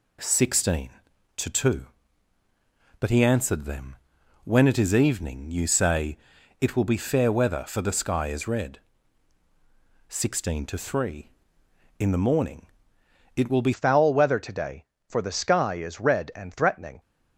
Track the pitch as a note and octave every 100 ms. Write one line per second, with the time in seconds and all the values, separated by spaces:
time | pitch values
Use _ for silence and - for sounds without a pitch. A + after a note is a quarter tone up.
0 | _ _ - - B2 - - D#2+ C2 -
1 | _ _ _ - - - C3+ D2+ C2 _
2 | _ _ _ _ _ _ _ _ _ _
3 | G#2 A#2+ A#2+ B2+ - D#2+ C#2+ C#2 C2 C2
4 | _ _ _ _ - A#2 C3+ B2 F#2+ G#2+
5 | D3 A2 D#2+ C2 D2+ E2+ E2+ - F2+ D#2+
6 | D#2 D2+ _ _ _ _ C3 B2 A2 A2+
7 | - C3+ A#2+ A2 B2 D2+ C2+ A2 F#2+ -
8 | - E2+ D2+ D2+ A2+ A#2 C#2+ C#2 _ _
9 | _ _ _ _ _ _ _ _ _ _
10 | _ - - - - D#2 C#2+ F#2 - C#3
11 | A#2 D2+ - _ _ _ _ _ _ _
12 | G2+ F2+ G#2 D#3+ F2 C#2 - _ _ _
13 | _ _ _ - A#2+ C3 B2+ B2 C3+ C#3
14 | D#3 C3+ D3 A#2+ - F#2 D2 C#2+ _ _
15 | _ A#2+ F#2+ - - F3+ A#2+ F2 E2 E2+
16 | B2 A#2 E2 - F#2+ - E3 - E2 C2
17 | _ _ _